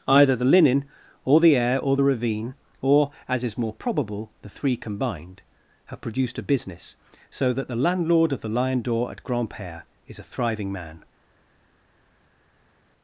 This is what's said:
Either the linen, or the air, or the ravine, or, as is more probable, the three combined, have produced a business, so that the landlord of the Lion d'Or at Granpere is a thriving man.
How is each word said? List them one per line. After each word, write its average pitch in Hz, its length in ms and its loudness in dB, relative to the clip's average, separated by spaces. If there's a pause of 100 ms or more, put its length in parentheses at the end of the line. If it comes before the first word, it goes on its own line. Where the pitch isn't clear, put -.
Either 135 280 6
the 123 100 -2
linen, 139 400 4 (380)
or 143 160 6
the 156 160 6
air, 123 240 2
or 139 180 0
the 139 80 0
ravine, 120 520 0 (260)
or, 139 300 4 (160)
as 127 160 -2
is 117 140 -4
more 113 160 -2
probable, 113 580 -4 (100)
the 104 80 -14
three 131 280 -2
combined, 101 680 -6 (440)
have - 140 -14
produced 117 380 -4
a 104 40 -8
business, 95 520 -4 (360)
so 127 220 -2
that 127 140 -4
the 123 80 -8
landlord 165 580 2
of 120 80 -4
the 110 80 -6
Lion 127 320 0
d'Or 117 300 -2
at - 120 -14
Granpere 107 600 -6 (240)
is - 120 -14
a 98 40 -14
thriving 110 480 -4
man. 82 340 -10 (2000)